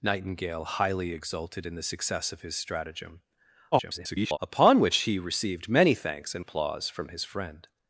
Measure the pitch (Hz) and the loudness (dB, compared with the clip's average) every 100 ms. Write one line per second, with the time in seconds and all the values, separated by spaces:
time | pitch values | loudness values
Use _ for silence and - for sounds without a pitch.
0 | 104 101 95 90 90 82 80 - 95 95 | 0 0 -2 -4 -4 -4 -6 0 0 0
1 | 87 82 78 85 82 - 87 82 - - | -2 -4 -6 -6 -6 -8 -8 -6 -8 -6
2 | - 87 - 82 85 - - 85 80 78 | -4 -4 -4 -8 -8 -8 -6 -6 -6 -10
3 | 82 82 _ _ _ _ _ 147 - - | -14 -18 _ _ _ _ _ 0 0 -10
4 | - - 107 - - - 180 262 113 - | -6 -2 -2 -2 -4 8 8 10 6 4
5 | - 95 87 - 104 87 101 127 180 110 | 2 0 -2 -2 -2 -4 2 6 6 4
6 | - 73 - 95 87 - 73 76 - - | -2 -6 -8 -10 -6 -2 -2 -4 -8 -8
7 | 80 82 - 101 90 78 - _ | -10 -8 -8 -6 -8 -10 -20 _